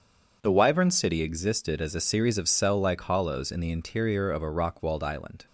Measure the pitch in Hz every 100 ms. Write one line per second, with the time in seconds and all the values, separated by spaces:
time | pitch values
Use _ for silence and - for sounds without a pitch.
0 | _ _ _ _ - 95 120 156 180 180
1 | 95 82 80 80 95 - - 78 78 82
2 | - 107 120 101 82 - 101 101 95 87
3 | - 92 85 67 - 87 85 82 - 113
4 | 113 101 98 76 78 80 85 - 80 78
5 | 71 73 - - -